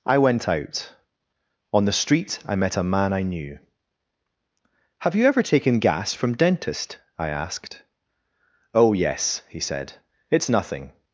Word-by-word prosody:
I - - +4
went 125 -4 +3
out. 75 -3 -3 0.8
On 105 -1 +4
the 100 - +2
street 150 - +1
I 100 - -2
met 95 0 -1
a 100 - +1
man 95 +2 +1
I 95 - -1
knew. 80 -6 -6 1.4
"Have 175 - -1
you 225 +5 +4
ever 270 -3 +5
taken 135 - +3
gas 95 -1 +1
from 120 -1 -2
dentist?" 175 +4 0 0.2
I 80 -2 -3
asked. 75 -1 -7 0.9
"Oh, 115 0 +7
yes," 90 -3 0
he - - -12
said; 70 -1 -5 0.4
"it's - - +2
nothing." - - -2
100 Hz, 145 wpm, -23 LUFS, 90-135 Hz, 1.4 s, Oh